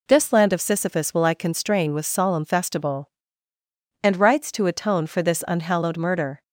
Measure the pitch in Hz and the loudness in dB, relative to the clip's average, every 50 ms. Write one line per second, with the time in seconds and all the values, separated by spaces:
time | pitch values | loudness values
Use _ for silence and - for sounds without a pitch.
0 | _ - 262 294 - - - 220 208 196 185 170 - - 208 - - 180 - 165 | _ 4 4 4 4 4 4 4 4 4 2 -2 0 -2 -2 -2 -2 -4 -4 -4
1 | 151 - - 170 165 165 165 _ - 170 165 - - - 208 196 165 151 147 151 | -4 -2 -2 0 2 2 0 _ -4 -4 -4 -4 -2 0 0 0 0 0 -2 -4
2 | 156 - - - 185 190 180 160 156 - - 175 175 - - 160 151 147 139 135 | -4 -4 -2 -2 0 0 0 -2 -2 -2 -2 -2 -2 -2 -6 -4 -4 -4 -6 -6
3 | 147 _ _ _ _ _ _ _ _ _ _ _ _ _ _ _ _ _ _ _ | -10 _ _ _ _ _ _ _ _ _ _ _ _ _ _ _ _ _ _ _
4 | - 202 190 175 208 220 269 302 - - - - 202 175 165 - - 214 202 170 | 0 0 2 4 4 4 4 2 -2 -6 -4 -2 -2 -2 -2 -2 -2 0 0 0
5 | 156 160 - 185 170 175 165 - - - 175 170 160 170 180 170 165 170 165 165 | 0 -2 -4 -2 0 0 -2 -2 -4 -4 -4 -4 -2 -2 -2 0 0 -2 -4 -4
6 | 165 175 185 165 151 135 139 - _ _ | -2 -2 -2 -2 -2 -6 -6 -12 _ _